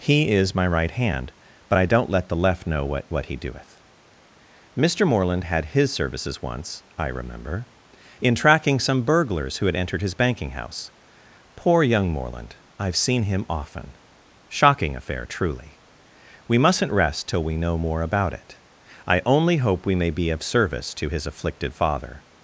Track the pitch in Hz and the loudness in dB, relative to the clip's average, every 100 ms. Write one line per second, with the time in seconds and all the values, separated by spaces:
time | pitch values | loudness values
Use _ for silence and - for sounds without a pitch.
0 | - 147 156 101 95 95 90 82 82 123 | 4 4 4 2 2 0 2 2 0 -2
1 | 120 69 64 - - - _ 95 92 117 | -2 -2 -6 -14 -20 -20 _ 2 4 2
2 | 117 92 - 85 92 90 - 76 69 69 | 2 -2 0 0 2 0 -2 -2 -2 -4
3 | - 76 67 67 67 64 - - - _ | -4 -6 -4 -8 -8 -12 -20 -20 -20 _
4 | _ _ _ _ - - - - 160 - | _ _ _ _ -20 -20 -10 -2 0 2
5 | 190 110 90 90 85 85 78 139 143 - | 2 4 2 0 0 -2 0 0 0 0
6 | 69 - 71 67 64 62 - - - - | -4 -4 -8 -8 -8 -8 -12 -16 -14 -6
7 | 73 64 62 58 62 92 123 - _ - | -6 -6 -10 -12 -8 -8 -10 -20 _ -20
8 | - - 123 117 151 156 - 135 - 131 | -20 -2 0 4 6 6 4 0 2 0
9 | 120 160 143 85 67 - 98 85 90 90 | 2 2 2 -2 -4 0 0 0 -2 -2
10 | 95 90 123 120 71 65 58 - - _ | -4 0 0 0 -6 -8 -10 -12 -16 _
11 | _ - - - - - 180 170 139 110 | _ -20 -20 -20 -20 -4 2 4 4 4
12 | 92 73 62 60 60 - - - 98 87 | 2 -2 -6 -10 -14 -18 -20 -6 -4 -2
13 | - 123 104 95 - 80 71 - 69 - | 0 0 0 -2 -2 -6 -6 -12 -14 -18
14 | - - _ _ _ - 147 139 80 65 | -20 -20 _ _ _ 4 4 4 -2 -4
15 | - 67 60 - 90 64 76 - - - | -8 -8 -8 -2 -2 -2 -12 -20 -20 -20
16 | - - - - - 117 156 185 175 101 | -20 -20 -20 -20 0 4 4 2 0 2
17 | 78 - - 92 80 80 85 85 82 80 | 2 0 -4 -2 0 0 0 0 -2 -2
18 | 82 101 92 - - - _ _ - - | 0 0 0 -4 -14 -20 _ _ -20 -18
19 | - 90 - 143 170 165 120 90 98 92 | 0 0 4 4 4 2 2 0 0 2
20 | 85 82 82 80 - 123 95 64 - - | 2 0 -2 -2 0 0 0 -2 -8 -6
21 | 73 78 78 - 82 - 71 - 80 71 | -4 -4 -6 -6 -6 -4 -8 -2 -2 -2
22 | 65 60 - _ | -6 -16 -20 _